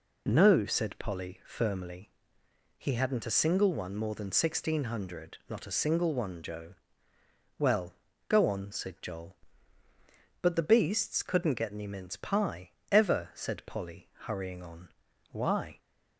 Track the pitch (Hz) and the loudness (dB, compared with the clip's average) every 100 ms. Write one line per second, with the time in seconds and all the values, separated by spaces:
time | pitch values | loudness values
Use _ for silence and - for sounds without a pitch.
0 | _ _ - 117 208 151 98 - 110 - | _ _ 2 6 8 6 2 -2 -2 -4
1 | - 95 92 95 - - 113 95 90 90 | -4 -4 -6 -10 -18 -2 0 0 -6 -10
2 | 107 _ _ _ _ _ _ _ - 120 | -14 _ _ _ _ _ _ _ -4 -2
3 | 127 127 - - 160 185 202 135 92 101 | 0 -2 -2 0 2 4 2 2 -4 -2
4 | 110 107 98 - 160 - - 156 123 113 | -4 -4 -2 0 0 -2 -2 -2 -2 -4
5 | 92 85 80 - _ 107 - - 147 165 | -4 -8 -12 -18 _ -10 -6 -2 0 2
6 | 170 135 98 85 80 82 82 87 _ _ | 0 0 -2 -6 -8 -8 -10 -18 _ _
7 | _ _ _ _ _ _ 143 104 90 _ | _ _ _ _ _ _ 2 2 -2 _
8 | _ _ _ 214 147 98 98 - 95 85 | _ _ _ 4 4 0 -4 -8 -8 -8
9 | - 82 87 - - - _ - _ _ | -10 -8 -10 -16 -20 -20 _ -20 _ _
10 | - - _ _ 180 165 151 226 165 214 | -20 -20 _ _ 2 2 6 6 6 0
11 | - - - 180 170 123 110 104 101 101 | -2 -4 0 2 2 0 -2 -2 -6 -6
12 | 90 - - 202 190 87 92 _ _ 202 | -8 -10 -2 0 0 -4 -12 _ _ 4
13 | 196 113 85 - - 104 - 110 87 85 | 6 0 -2 -8 -6 -6 -6 -6 -6 -10
14 | - _ - 101 95 90 87 85 90 _ | -20 _ -6 -4 -4 -6 -10 -12 -16 _
15 | _ _ _ 110 131 202 80 - _ _ | _ _ _ -4 0 0 -4 -12 _ _
16 | _ | _